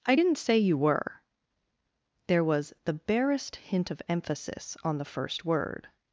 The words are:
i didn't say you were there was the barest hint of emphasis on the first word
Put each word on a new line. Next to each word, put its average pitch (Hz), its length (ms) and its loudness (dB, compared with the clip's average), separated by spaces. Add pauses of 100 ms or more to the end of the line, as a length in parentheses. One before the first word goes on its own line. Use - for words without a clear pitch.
i 254 100 4
didn't 320 240 4
say 226 200 2
you 190 200 4
were - 440 0 (1040)
there 175 160 4
was 151 300 0 (120)
the 165 80 -2
barest 254 640 -2
hint - 340 -2
of 147 160 -8
emphasis - 760 -6
on 156 140 -2
the 143 80 -6
first - 400 -8
word - 440 -4 (240)